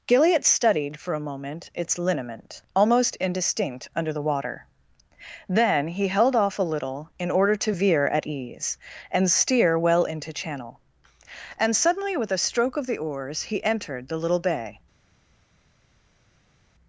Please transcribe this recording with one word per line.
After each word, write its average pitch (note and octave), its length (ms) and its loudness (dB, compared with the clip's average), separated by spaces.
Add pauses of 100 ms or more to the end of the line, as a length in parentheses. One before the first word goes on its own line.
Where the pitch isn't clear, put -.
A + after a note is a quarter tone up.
Gilliatt D4+ 380 6
studied D3+ 540 2
for F3+ 140 -6
a D3+ 60 -2
moment C#3+ 560 -8
its E3+ 240 -4
lineament, C3+ 640 -4 (120)
almost A#3 420 4
indistinct F3+ 800 -4
under D#3+ 160 -2
the D3 120 -4
water; C3+ 420 -2 (800)
then F3+ 420 2
he G3 180 -2
held A3 280 4
off G3+ 220 2
a G3+ 60 0
little D3+ 560 -4
in F3 100 -2
order G3 280 2
to G#3+ 140 -2
veer F3 380 2
at D3+ 180 0
ease, C3+ 540 -6 (340)
and F#3+ 200 2
steer F3+ 480 4
well E3+ 260 4
into D#3+ 280 -6
channel; C3 460 -10 (800)
and A3+ 160 2
suddenly F#4+ 400 0
with A#3+ 160 -2
a F#3+ 60 0
stroke B3 400 0
of C#4 80 -4
the B3+ 140 -4
oars C#3+ 420 -6
he - 220 -6
entered D3+ 440 -4
the D#3+ 120 -4
little E3+ 200 0
bay. C3 420 -4 (2000)